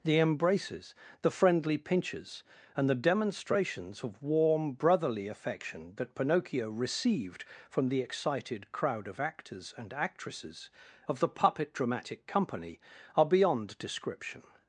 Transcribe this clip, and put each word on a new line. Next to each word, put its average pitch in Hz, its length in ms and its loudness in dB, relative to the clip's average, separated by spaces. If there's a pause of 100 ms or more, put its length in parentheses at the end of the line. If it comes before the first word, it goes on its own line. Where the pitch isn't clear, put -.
The 156 160 4
embraces, 160 760 0 (260)
the 165 80 2
friendly 160 480 4
pinches, - 680 -4 (320)
and 135 140 2
the 139 60 4
demonstrations 180 1080 0
of 113 180 -10
warm 156 520 2
brotherly 139 540 2
affection 95 680 -8
that 127 200 -6
Pinocchio 135 540 0
received 117 760 -2 (240)
from 131 200 0
the 131 120 0
excited 120 720 -4
crowd 117 360 -2
of 95 120 -10
actors 123 580 -8
and 127 160 -12
actresses - 800 -8 (360)
of 143 120 -4
the 165 80 4
puppet - 460 0
dramatic 120 520 -4
company 87 540 -4 (360)
are 156 100 6
beyond 151 520 2
description. - 680 -10 (240)